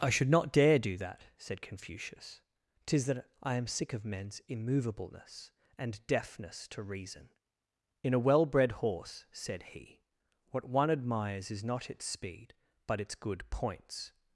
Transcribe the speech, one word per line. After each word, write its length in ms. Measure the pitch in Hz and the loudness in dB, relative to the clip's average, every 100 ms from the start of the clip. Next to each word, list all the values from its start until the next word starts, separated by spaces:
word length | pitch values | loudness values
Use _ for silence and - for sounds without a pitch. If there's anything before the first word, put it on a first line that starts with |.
"I 60 | 131 | 2
should 200 | - 131 | 4 6
not 220 | 165 156 | 4 6
dare 280 | 147 147 147 | 6 8 8
do 180 | 110 92 | 4 -4
that," 240 | 92 - - _ | -6 -10 -20 _
said 240 | - 98 | -8 -8
Confucius. 800 | - 98 - 90 - - - - _ _ _ _ - | -8 -12 -12 -10 -12 -12 -18 -18 _ _ _ _ 0
"Tis 180 | 151 | 2
that 240 | 127 127 - _ | 2 -4 -6 _
I 100 | 135 | -2
am 140 | 123 120 | -2 -2
sick 260 | - 151 | -4 -4
of 100 | 117 | -4
men's 380 | 107 95 101 - - | -4 -6 -6 -12 -8
immovableness 1040 | 123 113 139 117 104 90 - - - - _ _ - | -6 2 2 2 -4 -10 -10 -16 -18 -18 _ _ -8
and 260 | 120 104 - | -8 -8 0
deafness 600 | 127 - - 87 - - | 0 0 -12 -12 -12 -12
to 120 | - | -10
reason." 480 | 101 98 92 73 123 _ _ _ _ _ _ _ | -8 -8 -8 -14 -18 _ _ _ _ _ _ _
"In 140 | 131 | 2
a 100 | 127 | 4
well 220 | 127 147 156 | 6 6 6
bred 240 | 139 127 107 | 6 4 2
horse," 460 | 117 85 - - - | -2 -2 -8 -16 -16
said 460 | - - 92 - 78 | -12 -8 -8 -10 -16
he, 240 | - - _ _ _ _ _ | -18 -20 _ _ _ _ _
"what 180 | 131 131 | -8 0
one 220 | 127 151 | 2 4
admires 600 | 156 120 113 104 98 95 | 2 2 0 0 -4 -6
is 120 | 104 | -6
not 280 | 113 123 - | -2 -4 -6
its 140 | - | -10
speed, 500 | - - 95 87 113 - _ _ - | -8 -8 -8 -12 -18 -20 _ _ -4
but 120 | 107 | -2
its 140 | 101 | -2
good 340 | - 107 92 - | -4 -4 -4 -6
points." 600 | - 120 87 - - - _ _ | -4 -4 -4 -12 -14 -14 _ _